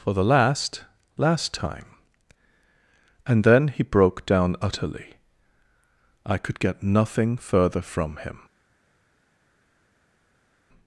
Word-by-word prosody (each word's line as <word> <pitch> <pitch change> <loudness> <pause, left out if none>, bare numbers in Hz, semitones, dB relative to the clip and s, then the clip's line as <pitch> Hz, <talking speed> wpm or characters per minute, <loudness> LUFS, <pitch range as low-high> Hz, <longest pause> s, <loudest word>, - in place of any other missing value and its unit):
For 100 - -2
the 95 0 +1
last, 140 +2 +2 0.3
last 160 +1 0
time!" - - -8 1.4
And 110 -4 +3
then 120 +7 +7
he 130 -3 -3
broke 95 -2 +2
down 90 -3 +2
utterly. 105 -1 -7 1.1
I - - -2
could - - -8
get 90 - -3
nothing 110 +3 0
further 90 -6 0
from 80 -4 -6
him. - - -13
105 Hz, 100 wpm, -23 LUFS, 95-120 Hz, 1.4 s, then